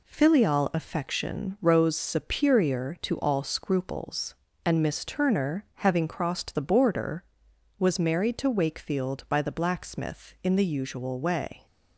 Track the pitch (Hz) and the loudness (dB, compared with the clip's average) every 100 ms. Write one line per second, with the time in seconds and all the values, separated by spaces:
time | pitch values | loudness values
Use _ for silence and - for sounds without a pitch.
0 | _ - 311 311 185 147 143 160 - 160 | _ 4 6 6 6 4 2 -2 -4 -6
1 | - - - - 190 202 165 165 165 156 | -4 -6 -6 -6 -6 0 4 6 4 0
2 | - 156 - - 285 247 156 127 131 175 | -4 -4 -4 -2 4 4 4 -2 -4 -8
3 | - 170 151 139 143 - - 185 - - | -6 -2 0 -2 -2 -8 -2 -2 -2 -8
4 | - - - - _ _ 180 165 156 - | -8 -8 -10 -12 _ _ 0 2 2 -2
5 | - - 285 180 135 175 - - 202 175 | -10 -2 0 2 0 -4 -10 0 2 2
6 | 160 - 175 175 - - 139 208 262 165 | -2 -4 -4 -4 -6 -6 2 4 4 0
7 | 110 156 _ _ _ _ _ _ 185 170 | -6 -8 _ _ _ _ _ _ 0 2
8 | 165 165 220 240 277 214 160 - - 143 | 0 2 0 0 0 2 0 -2 -6 -4
9 | 131 135 - 147 151 135 175 180 - - | -2 -6 -2 -2 0 -2 -2 -2 -6 -8
10 | - - - _ 185 190 190 143 131 127 | -8 -8 -18 _ 0 2 2 0 -4 -6
11 | 127 127 160 170 - - _ _ _ | -6 -4 -2 -2 -6 -12 _ _ _